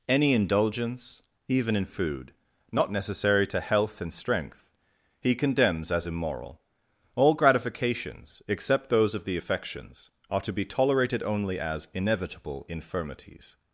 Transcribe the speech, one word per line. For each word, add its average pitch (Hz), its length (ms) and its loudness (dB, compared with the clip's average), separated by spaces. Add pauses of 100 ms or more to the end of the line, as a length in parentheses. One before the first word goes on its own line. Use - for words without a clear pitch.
Any 139 260 4
indulgence, 110 880 0 (260)
even 120 280 0
in 98 100 0
food, 71 480 -4 (380)
not 135 200 2
necessary 101 560 2
to 95 120 -4
health 107 420 0
and 85 120 -6
strength, - 560 -6 (500)
he 123 160 2
condemns 117 560 0
as 85 160 0
immoral. 78 540 -6 (540)
All 143 180 6
gratifications 123 1120 0
except 131 420 0
those 110 240 4
of 95 120 -8
the 92 120 -2
affections, - 760 -8 (200)
are 95 120 0
to 104 120 -4
be 98 120 -2
tolerated 131 580 2
only 101 360 -2
as 78 340 -4
"inevitable 90 760 -2
infirmities." 80 880 -8 (180)